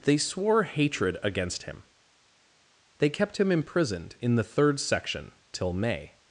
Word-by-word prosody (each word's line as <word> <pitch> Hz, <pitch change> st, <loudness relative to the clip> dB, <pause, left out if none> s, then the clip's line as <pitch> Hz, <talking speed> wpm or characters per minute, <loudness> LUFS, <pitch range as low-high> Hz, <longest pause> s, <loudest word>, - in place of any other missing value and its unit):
They 145 Hz, +1 st, +5 dB
swore 200 Hz, +9 st, +3 dB
hatred 145 Hz, -, 0 dB
against 95 Hz, -4 st, -2 dB
him. -, -, -13 dB, 1.1 s
They 145 Hz, -, +4 dB
kept 205 Hz, +8 st, -2 dB
him 195 Hz, -2 st, +4 dB
imprisoned 150 Hz, -, -1 dB
in 120 Hz, 0 st, +1 dB
the 115 Hz, -1 st, +3 dB
Third 145 Hz, +7 st, +3 dB
Section 145 Hz, +1 st, -2 dB, 0.2 s
till 90 Hz, -1 st, -3 dB
May. 110 Hz, +5 st, -3 dB
145 Hz, 145 wpm, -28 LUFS, 105-170 Hz, 1.1 s, They